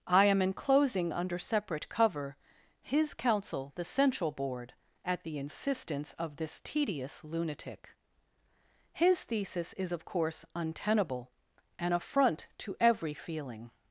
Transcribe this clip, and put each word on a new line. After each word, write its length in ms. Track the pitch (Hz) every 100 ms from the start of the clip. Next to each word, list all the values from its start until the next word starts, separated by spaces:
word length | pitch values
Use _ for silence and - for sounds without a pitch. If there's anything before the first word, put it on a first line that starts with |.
| -
I 180 | 185
am 160 | 202 196
enclosing 720 | 190 190 - 269 285 196 170
under 240 | 113 180 175
separate 520 | - 214 - 151 -
cover 460 | - 226 156 139 - _ _ _ _
his 320 | - 302 302
counsel 580 | - 254 214 - 147 139
the 100 | -
Central 460 | 170 - 277 - 160
Board 420 | 143 135 123 123 - _ _
at 200 | 180 180
the 140 | 165 147
insistence 760 | 143 - 277 269 - 143 147
of 240 | - 165 143
this 240 | 160 -
tedious 600 | - 302 262 151 131 -
lunatic. 680 | 151 165 165 147 - 104 - _ _ _ _ _ _ _ _ _ _
His 300 | - 359 359
thesis 500 | - 220 196 180 165
is, 200 | - 180
of 140 | 170
course, 400 | - 175 160 - -
untenable 760 | 175 160 160 208 220 156 127 127 _ _ _ _ -
an 140 | 175
affront 540 | 175 - 277 254 156 - -
to 160 | - -
every 340 | 233 214 160
feeling. 580 | 147 - 160 139 110 117 _ _